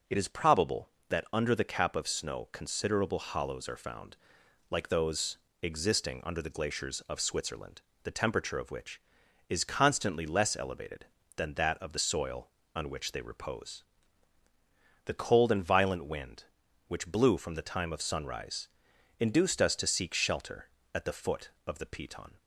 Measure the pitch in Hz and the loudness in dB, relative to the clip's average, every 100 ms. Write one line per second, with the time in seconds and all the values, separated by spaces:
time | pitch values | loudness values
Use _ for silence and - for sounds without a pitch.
0 | _ 101 90 - 160 110 69 62 - _ | _ -2 -2 4 6 8 6 0 -8 _
1 | _ 85 - 110 117 113 101 - 87 82 | _ -2 0 0 2 2 2 2 2 2
2 | 78 - 78 65 57 - 78 - 101 104 | -4 -4 -4 -6 -8 -10 -8 -4 0 2
3 | 98 90 - 82 69 65 - 60 - 57 | 2 -2 -2 -4 -2 -4 -8 -8 -10 -10
4 | 50 - _ - _ _ _ 87 - 85 | -14 -20 _ -20 _ _ _ -2 2 2
5 | 80 80 - - _ _ 87 78 95 - | 2 0 -4 -6 _ _ -6 0 2 2
6 | - 64 - 85 80 - 76 - 67 - | 0 -6 -6 -4 -4 -4 -4 -2 -6 -8
7 | - 73 - 80 - 55 50 - _ _ | -8 -4 -2 -2 -4 -10 -12 -18 _ _
8 | - - 113 98 - 65 65 60 - - | -10 0 0 0 -2 -6 -6 -10 -10 -18
9 | _ _ _ _ _ 90 - - 139 139 | _ _ _ _ _ -4 -2 4 4 4
10 | 110 80 80 90 110 - 67 64 52 - | -2 -2 0 2 2 0 -6 -8 -12 -14
11 | - _ _ - 80 73 78 80 92 - | -18 _ _ -6 -4 0 0 0 -6 -4
12 | - 82 67 64 - _ _ 85 73 67 | 0 0 -2 -6 -12 _ _ -6 -4 -6
13 | - 69 58 55 - 62 - - _ _ | -6 -6 -8 -10 -8 -8 -10 -16 _ _
14 | _ _ _ _ _ _ _ _ _ _ | _ _ _ _ _ _ _ _ _ _
15 | - - - 117 120 104 87 95 95 90 | -8 -6 6 8 8 4 6 6 6 2
16 | 73 76 64 58 - _ _ _ _ 85 | -4 -6 -8 -14 -20 _ _ _ _ -6
17 | 87 104 127 87 - 80 - 92 85 78 | -2 6 6 6 0 -8 -4 -4 -2 -4
18 | - 82 71 58 50 - - _ _ _ | -2 -2 -4 -8 -8 -10 -12 _ _ _
19 | _ _ 113 110 - - 87 - 92 - | _ _ 2 4 2 4 2 4 0 -2
20 | 90 - - 78 - - - _ _ - | -2 0 0 0 -4 -14 -14 _ _ -4
21 | - - - 76 - _ - - 76 - | -4 -2 -2 -2 -6 _ -10 -8 -8 -8
22 | 73 - 50 - | -10 -12 -16 -20